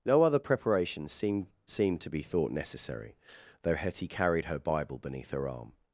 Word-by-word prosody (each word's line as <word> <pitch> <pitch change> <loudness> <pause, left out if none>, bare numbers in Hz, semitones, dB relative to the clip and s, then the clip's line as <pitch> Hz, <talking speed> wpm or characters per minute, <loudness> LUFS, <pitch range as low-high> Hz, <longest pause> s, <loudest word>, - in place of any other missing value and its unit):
No 140 +5 +7
other 150 -3 +6
preparation 90 - +1
seemed 100 +1 0 0.2
seemed 95 -7 +2
to - - -4
be 75 -2 -3
thought - - 0
necessary, - - -2 0.5
though 85 -1 +2
Hetty - - -3
carried 85 -3 +1
her 80 -4 -4
Bible 75 -2 -2
beneath 65 -2 -10
her 70 -1 -2
arm. 65 -2 -10
85 Hz, 170 wpm, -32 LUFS, 75-100 Hz, 0.5 s, No